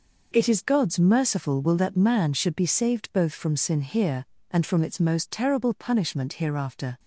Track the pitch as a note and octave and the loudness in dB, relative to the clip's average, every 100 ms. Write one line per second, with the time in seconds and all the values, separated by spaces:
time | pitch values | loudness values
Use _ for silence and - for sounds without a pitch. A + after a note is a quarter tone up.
0 | _ _ _ A#3 A#3+ G#3+ - C#4+ G#3 - | _ _ _ 2 2 0 2 2 2 4
1 | F3 A#3 B3+ F3+ - C3+ C#3+ E3+ F#3 F#3+ | 4 4 2 -2 -2 0 2 2 0 2
2 | G#3 A#3+ D#3 C#3+ F3+ D#3+ F3 - A#3 A#3+ | 2 2 0 0 -2 -2 -2 0 0 -2
3 | - F#3+ E3 - D#3+ D3+ - D3+ C3+ A3+ | -2 -2 -2 -2 -2 -2 0 -2 -2 -2
4 | F#3+ B2+ - - - F3 D#3+ E3+ D#3+ - | 0 -2 -8 -20 -4 -2 0 0 0 0
5 | E3 E3 - - C4 C#4 A#3+ - - A#3+ | 0 0 -4 -4 -2 0 -2 -4 -2 -2
6 | E3 C#3 C3 - D#3 D3 C3+ - C3 B2+ | -2 -4 -6 -4 -4 -2 -6 -6 -8 -8